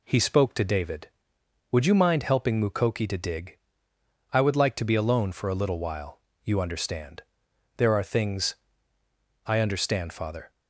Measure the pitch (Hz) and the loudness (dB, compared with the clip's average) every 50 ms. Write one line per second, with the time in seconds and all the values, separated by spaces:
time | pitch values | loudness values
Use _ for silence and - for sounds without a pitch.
0 | _ - - 120 - - - 147 139 120 _ - 104 92 104 95 87 80 82 78 | _ 0 0 0 0 4 4 4 4 4 _ -4 -2 0 0 -2 0 -4 -8 -10
1 | - - _ _ _ _ _ _ _ _ _ _ _ _ - 123 123 170 208 196 | -10 -18 _ _ _ _ _ _ _ _ _ _ _ _ 0 2 4 4 4 4
2 | 180 175 170 151 - - 135 131 - 123 110 110 107 101 - - 123 117 107 - | 4 4 2 0 0 0 0 0 2 0 0 0 0 -2 0 0 0 0 0 -2
3 | 113 101 101 90 90 87 82 80 87 95 - _ _ _ _ _ _ _ _ _ | -4 -4 -4 -6 -4 -6 -6 -6 -10 -14 -20 _ _ _ _ _ _ _ _ _
4 | _ _ _ _ _ _ - 127 135 143 139 143 143 139 - - 117 107 113 107 | _ _ _ _ _ _ 0 2 2 2 4 4 2 2 2 -2 0 2 2 2
5 | 107 113 123 123 104 95 87 - - 98 95 92 101 92 90 85 85 82 78 76 | 4 2 2 2 0 -2 -4 -4 -4 -4 -2 -2 -2 -2 -2 -4 -4 -6 -6 -8
6 | 73 78 - _ _ _ _ _ _ - 104 95 90 87 82 80 - - 90 80 | -10 -12 -16 _ _ _ _ _ _ -2 0 0 0 -2 -4 -6 -6 -6 -6 -8
7 | 76 71 80 - - _ _ _ _ _ _ _ _ _ _ - 123 113 110 104 | -8 -14 -18 -20 -20 _ _ _ _ _ _ _ _ _ _ 2 2 4 4 2
8 | 95 - - 117 107 101 98 95 - - - _ _ _ _ _ _ _ _ _ | 0 0 0 0 0 0 -2 -2 -4 -6 -6 _ _ _ _ _ _ _ _ _
9 | _ _ _ _ _ _ _ _ _ - 110 113 110 107 101 92 - - 110 95 | _ _ _ _ _ _ _ _ _ -2 0 0 2 0 -2 -4 -2 -2 -2 -4
10 | 87 82 - - 82 80 80 80 - - _ _ _ | -4 -6 -8 -8 -10 -8 -8 -12 -14 -16 _ _ _